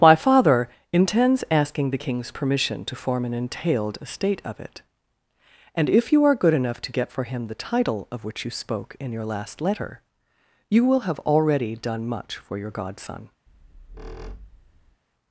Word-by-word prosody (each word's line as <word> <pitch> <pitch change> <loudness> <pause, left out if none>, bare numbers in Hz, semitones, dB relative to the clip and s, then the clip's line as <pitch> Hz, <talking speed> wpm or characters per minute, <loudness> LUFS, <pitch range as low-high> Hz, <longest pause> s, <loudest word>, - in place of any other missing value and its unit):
My 160 -1 +12
father 160 - +5 0.2
intends 230 +9 +4
asking 145 -3 +1
the 135 - -1
King's 125 -4 -5
permission 140 -1 -1
to 130 - -6
form 125 -1 -3
an 120 - -4
entailed 120 -3 -2
estate 200 0 -3
of - - -8
it; - - -15 0.9
and 160 -2 +2
if 235 +6 +4
you 295 -1 +7
are 285 -1 +6
good 170 -8 +4
enough 125 -5 -1
to - - -7
get 125 -1 -2
for 130 - -4
him 120 -2 -7
the 110 - -8
title 175 - -2
of 120 -2 -10
which 110 - -7
you - - -4
spoke - - -6
in 135 -4 -8
your 115 -1 -6
last 105 +2 -7
letter, 195 +6 -3 0.7
you 230 +4 +5
will 260 0 +4
have 165 -8 -4
already 150 -7 +2
done 115 0 -5
much 120 -2 -6
for 100 - -9
your 105 +1 -8
godson. 95 +1 -10
135 Hz, 170 wpm, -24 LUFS, 120-180 Hz, 0.9 s, My